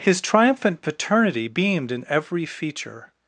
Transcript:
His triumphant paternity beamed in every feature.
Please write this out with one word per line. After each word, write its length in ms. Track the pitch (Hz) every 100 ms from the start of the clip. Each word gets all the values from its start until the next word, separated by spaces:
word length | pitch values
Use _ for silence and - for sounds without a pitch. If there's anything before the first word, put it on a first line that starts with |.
His 180 | - 185
triumphant 640 | - 214 240 262 208 165
paternity 640 | - - - 214 220 120
beamed 460 | 113 113 196 180 123
in 140 | 123 123
every 360 | 147 151 175
feature. 640 | 160 - 156 147 113 113 - _